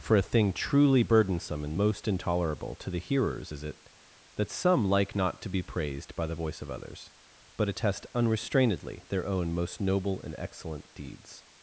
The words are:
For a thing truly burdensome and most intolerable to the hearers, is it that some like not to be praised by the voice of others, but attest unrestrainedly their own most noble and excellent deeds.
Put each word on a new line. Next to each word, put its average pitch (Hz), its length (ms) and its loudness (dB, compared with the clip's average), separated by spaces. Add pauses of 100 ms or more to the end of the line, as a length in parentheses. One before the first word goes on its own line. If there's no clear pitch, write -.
For - 160 4
a 95 60 4
thing 107 280 2
truly 139 520 4
burdensome 92 600 2
and 76 160 -2
most 104 300 2
intolerable 87 680 -2
to - 120 -10
the 87 120 -2
hearers, 82 520 -2
is 73 120 -8
it - 260 -10 (460)
that - 160 -2
some 170 340 2
like 98 300 2
not 95 260 0
to - 80 -8
be 92 140 0
praised 73 520 -4
by 82 120 -2
the 80 80 -4
voice 80 300 -4
of 73 80 -8
others, - 420 -12 (440)
but 101 140 0
attest - 420 -2
unrestrainedly 113 960 0
their 95 140 -2
own 87 300 0
most 87 260 -4
noble 95 420 0
and 78 140 -8
excellent - 600 -10
deeds. 58 480 -14 (200)